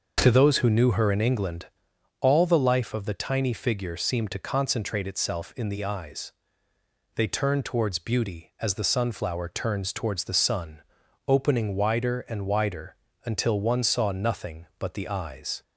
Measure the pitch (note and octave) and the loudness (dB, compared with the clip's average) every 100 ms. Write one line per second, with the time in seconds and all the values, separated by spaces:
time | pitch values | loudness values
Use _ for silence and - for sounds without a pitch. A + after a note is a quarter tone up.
0 | _ - B2+ A#2+ D3 C#3 A#2+ A2 B2 G2 | _ 4 6 8 6 6 4 4 4 4
1 | G#2+ G2+ A#2 A#2+ F#2+ E2+ - _ _ _ | 2 2 0 0 -2 -6 -12 _ _ _
2 | _ _ C3 D3+ F3 E3 B2+ B2+ A#2+ A2 | _ _ 4 4 4 4 4 2 0 -4
3 | G2 G2+ - C3+ C3 A2+ B2+ G#2 F#2 E2+ | -4 -4 -2 0 0 0 -2 -2 -4 -4
4 | - A#2+ G#2+ - - C3+ C3+ A#2+ G2+ G#2+ | -2 -2 -2 -6 -2 -2 0 -2 -2 -4
5 | F#2+ - - F2 E2 - G#2+ G2+ G2 G2+ | -4 -4 -4 -4 -6 -6 -4 -2 -4 -4
6 | D#2+ - - _ _ _ _ _ _ _ | -8 -12 -14 _ _ _ _ _ _ _
7 | _ - A2 - C#3 C#3+ B2+ A#2+ G#2+ F#2 | _ -2 -2 0 0 0 0 0 0 -2
8 | - B2 G#2 E2+ - _ A2 F#2 G2 C3 | -2 0 0 -6 -14 _ -4 -2 -2 0
9 | A#2+ A2 G2 F2 F2 - A#2 G#2 F#2+ - | -2 -2 -4 -2 -4 -4 -2 -2 -2 -4
10 | A#2 G2 - G2 - G2+ D#2+ D#2 _ _ | -4 -2 -2 -2 0 -2 -6 -14 _ _
11 | _ _ - C3+ C#3 B2+ G#2+ G2 G#2 A#2 | _ _ 2 2 4 2 0 0 2 2
12 | B2 B2 - A2 G2 G#2 G#2+ F2 E2 _ | 0 -4 -6 -6 0 0 0 -4 -12 _
13 | _ _ - G#2+ B2 G#2 G#2+ B2 A#2+ - | _ _ -6 -2 0 0 2 0 0 0
14 | G#2+ F#2+ A2 G#2+ F2+ D#2+ E2+ _ F#2+ - | 0 0 -2 -2 -8 -12 -18 _ -6 -4
15 | F#2 G2 D#2+ C2+ D2 - _ | -4 -4 -6 -10 -10 -10 _